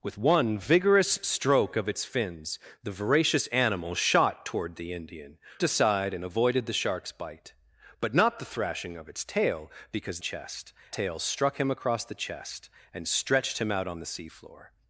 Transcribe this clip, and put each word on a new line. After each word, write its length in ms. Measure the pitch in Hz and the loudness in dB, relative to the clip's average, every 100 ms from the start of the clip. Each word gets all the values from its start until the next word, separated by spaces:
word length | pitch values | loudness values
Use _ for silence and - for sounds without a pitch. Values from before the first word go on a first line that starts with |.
With 140 | 104 101 | -8 0
one 400 | 123 170 117 107 | 4 4 4 0
vigorous 540 | 104 170 196 196 180 | 4 4 6 6 4
stroke 640 | - - - 135 135 101 | 0 -2 0 4 4 4
of 120 | 113 101 | 0 -2
its 180 | - | -4
fins, 520 | - 131 101 85 78 - - - | -2 -2 -2 -4 -10 -12 -14 -10
the 80 | 104 | -10
voracious 560 | 95 104 147 160 147 - | -4 2 4 4 0 0
animal 460 | 127 120 95 85 | 2 2 0 -4
shot 540 | 87 - 180 127 - - | -2 4 4 4 0 -6
toward 280 | 104 85 | -4 -4
the 180 | 85 85 | -6 -6
Indian, 440 | 87 80 82 73 78 - - | -6 -8 -14 -14 -18 -20 -4
aside 500 | 135 - 117 98 98 | -2 4 4 4 0
and 100 | 90 | -2
avoided 420 | 90 92 123 123 117 | -2 2 4 4 0
the 80 | |
shark's 380 | 110 110 90 - | -2 -2 -2 -6
bite 420 | - 82 78 - _ _ _ - _ | -10 -12 -12 -20 _ _ _ -20 _
but 160 | 113 | 0
not 240 | 127 226 - | 4 4 0
the 60 | |
thrashing 540 | - - 92 - 92 85 | -8 -4 -2 -4 -8 -10
of 100 | 78 | -12
its 160 | - | -10
tail, 460 | - 208 180 80 78 - - | -4 0 0 0 -8 -18 -8
because 300 | 107 - 85 | -8 -6 -8
chest 560 | - 80 - - - _ - | -8 -10 -10 -14 -16 _ -12
tail 240 | - 95 80 | -4 -4 -4
struck 420 | - - 139 - | -6 0 -2 0
him 100 | 135 | -2
across 340 | 127 127 117 | 0 -2 -2
the 100 | - | -4
chest 560 | - - 76 - - - _ _ | -8 -8 -8 -10 -14 -16 _ _
and 140 | - 80 | -10 -4
stretched 540 | - - 131 - - | -4 2 0 0 -4
him 100 | 110 | -2
out 160 | 98 92 | -2 -2
on 120 | 85 | -6
the 80 | 82 | -8
seafloor. 640 | - 80 - - - 78 _ | -10 -12 -16 -20 -20 -20 _